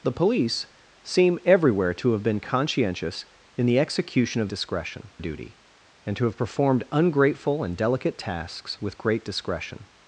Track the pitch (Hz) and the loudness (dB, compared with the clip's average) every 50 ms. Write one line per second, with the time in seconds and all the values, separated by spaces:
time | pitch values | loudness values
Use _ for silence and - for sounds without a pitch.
0 | - 131 123 - 165 202 254 226 123 117 - - - - - - - _ _ _ | -2 -2 0 2 2 2 4 2 0 0 -2 -6 -8 -12 -18 -20 -20 _ _ _
1 | - - - 185 180 180 175 156 - 180 185 190 160 135 104 95 92 87 90 - | -14 -2 4 4 4 4 4 2 4 4 6 6 6 4 4 4 2 0 0 2
2 | - 123 113 104 104 113 107 104 - - - 127 139 - - 139 120 95 90 - | 2 2 2 2 0 0 0 0 -2 0 0 0 0 0 0 0 0 0 0 -4
3 | 87 82 - - - - - - _ _ _ - 123 123 120 131 156 - - - | -6 -6 -6 -8 -16 -16 -20 -20 _ _ _ 0 2 2 4 2 2 0 -2 -4
4 | - - - 131 120 - - 117 110 95 101 - - - - 87 78 - - - | -4 0 2 2 2 2 0 -2 -2 -2 -4 -8 -6 -6 -6 -6 -6 -8 -12 -14
5 | 101 104 _ - - 82 76 71 60 58 - _ _ _ _ _ _ _ _ _ | -18 -18 _ -10 -8 -8 -8 -8 -12 -16 -16 _ _ _ _ _ _ _ _ _
6 | _ 107 101 - 123 113 101 - 123 - - - 139 139 131 120 - - 143 147 | _ -6 -2 0 -2 -2 -2 -4 -6 -4 0 0 2 2 2 2 0 0 0 2
7 | 170 180 147 143 139 143 - - - - 143 156 135 87 87 90 107 117 131 123 | 2 2 4 4 2 2 2 0 -2 -4 -2 -2 -4 -6 -2 -2 0 0 0 0
8 | - 127 - - - 110 90 85 80 85 - - - - - - 104 101 - - | -2 -6 -6 -4 -8 -6 -6 -6 -8 -10 -12 -14 -12 -12 -10 -6 -8 -8 -8 -2
9 | - 113 110 110 - 104 98 - - - 87 80 - - - - 101 _ _ _ | -2 0 0 0 -2 -8 -10 -8 -6 -6 -6 -6 -6 -12 -14 -16 -18 _ _ _
10 | _ | _